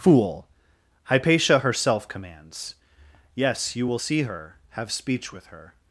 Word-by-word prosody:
'Fool! 135 - +4 0.6
Hypatia 155 +3 +4
herself 115 -4 0
commands! 80 -5 -13 0.6
Yes, 130 -2 -1
you 120 +1 -2
will 120 -1 -2
see 155 +6 -1
her, 85 - -9
have 110 -1 -8
speech 125 +3 -4
with - - -19
her! - - -21
120 Hz, 130 wpm, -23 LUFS, 100-135 Hz, 0.6 s, Fool